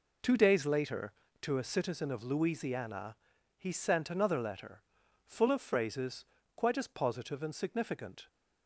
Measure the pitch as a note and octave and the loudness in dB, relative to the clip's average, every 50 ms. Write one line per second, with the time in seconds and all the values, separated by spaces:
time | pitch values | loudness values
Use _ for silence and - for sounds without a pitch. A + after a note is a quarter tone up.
0 | _ _ _ _ - - B3+ A3 A3 G3 G3+ F3 C3+ D3 D3 D3+ D3 - B2 G2+ | _ _ _ _ 2 2 6 8 8 8 8 6 4 2 2 2 0 -2 -4 -4
1 | G#2+ G#2 _ _ _ _ _ _ - D#3+ C#3 C3 B2 - - G3 F3 F#3+ E3 - | -4 -6 _ _ _ _ _ _ -4 0 0 0 0 0 -2 -2 -2 -2 -4 -4
2 | D#3+ C#3+ C3 G#2+ A2 B2 C#3 D3+ D#3+ E3+ D#3+ - - C3+ B2 B2+ B2 A2 G#2 F#2+ | -4 -4 -4 -4 -2 -2 0 2 2 2 0 -2 -4 -4 -2 -2 -4 -6 -6 -8
3 | G2+ G#2+ A2+ _ _ _ _ _ _ _ _ _ - F#3 E3+ - - - F3+ E3 | -8 -10 -12 _ _ _ _ _ _ _ _ _ -6 -6 -6 -2 2 2 2 2
4 | D#3 - E3+ F#3 G#3 G#3 E3+ C3 A#2 G#2+ F#2+ - - G#2+ G2+ - _ _ _ _ | 2 -2 0 0 2 2 2 0 0 -2 -6 -8 -12 -16 -16 -18 _ _ _ _
5 | _ _ _ _ _ _ - - A3 B3 C#4 C4 - - - B2 A2+ A2 - C3 | _ _ _ _ _ _ 2 2 4 4 4 0 0 0 0 0 0 0 -2 -4
6 | B2+ C3 - - - _ _ _ _ _ _ - - A#3+ A#3+ C#4 B3 - _ - | -6 -6 -6 -12 -18 _ _ _ _ _ _ 0 0 0 0 0 -4 -6 _ 0
7 | D3 B2 A#2 B2+ A#2 - D3 B2+ D#3 D#3 D3+ - - F#3 _ A#3 A3+ - - - | 0 0 0 -2 -6 -8 -6 -6 -6 -6 -4 -4 -6 -4 _ -4 -2 -2 -4 -6
8 | A#2+ G#2 - - - _ _ _ _ _ _ _ _ | -6 -12 -12 -14 -20 _ _ _ _ _ _ _ _